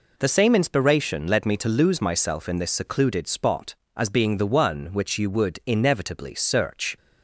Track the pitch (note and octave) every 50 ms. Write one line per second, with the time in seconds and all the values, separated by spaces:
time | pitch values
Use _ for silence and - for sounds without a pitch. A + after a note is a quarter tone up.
0 | _ _ _ _ - C#3 - - G3+ A#3 B3 G3 E3 - - C#3 C3 C#3+ D3+ D3+
1 | - - - D2+ D2+ E2+ G#2 G#2+ - A2 G#2 G2+ - A2+ A2 A#2+ D#3 F#3 F#3 -
2 | A2+ F2 E2+ - - - D#2 D#2 - - F2 F2 F2 - - - F#2 - - -
3 | C#3 B2+ G2+ F2+ D2+ - - - - B2 F2 - - - - _ _ _ _ A2
4 | A#2 A2 G2+ B2 A2+ G#2+ G#2+ F#2+ G#2 G2+ A#2 D#3 D3+ F#2+ D#2 D2 C#2+ E2+ F#2+ G2+
5 | F#2+ - - - G#2 G2 F#2+ A2+ G#2+ F#2 D#2+ - _ - A#2 G#2+ A#2 C#3 C#3 G2+
6 | F2+ - F2 - C#2+ C2+ - - - - - A#2+ F2 - - - - - - _
7 | _ _ _ _